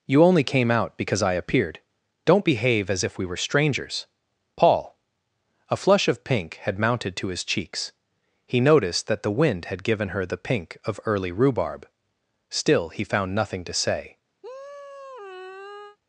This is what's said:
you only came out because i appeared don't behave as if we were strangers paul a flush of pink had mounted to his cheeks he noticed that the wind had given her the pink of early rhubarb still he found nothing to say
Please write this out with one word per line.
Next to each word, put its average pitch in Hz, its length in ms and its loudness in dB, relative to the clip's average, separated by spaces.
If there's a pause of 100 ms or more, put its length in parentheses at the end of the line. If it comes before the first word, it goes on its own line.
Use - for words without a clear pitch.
you 139 160 8
only 175 200 6
came 120 280 2
out 107 260 0
because 101 240 -2
i 95 120 2
appeared 87 460 -2 (460)
don't 196 180 6
behave 110 460 0
as 95 140 -2
if 101 160 -6
we 98 60 -2
were 87 120 -8
strangers 143 720 -2 (480)
paul 113 420 4 (720)
a 127 80 0
flush 196 300 4
of 139 160 -2
pink 98 400 -2
had 98 160 -4
mounted 110 380 0
to 107 100 -6
his 90 160 -6
cheeks - 480 -6 (560)
he 127 120 2
noticed 123 480 4
that 107 140 -2
the 110 100 -2
wind 110 340 0
had 95 180 -8
given 104 260 0
her 95 160 -2
the 90 160 -6
pink 98 440 -4
of 104 200 -6
early 98 260 -2
rhubarb 87 560 0 (640)
still 101 400 0
he - 140 -6
found 98 300 -2
nothing 101 300 -2
to 85 100 -10
say 78 440 -4 (1900)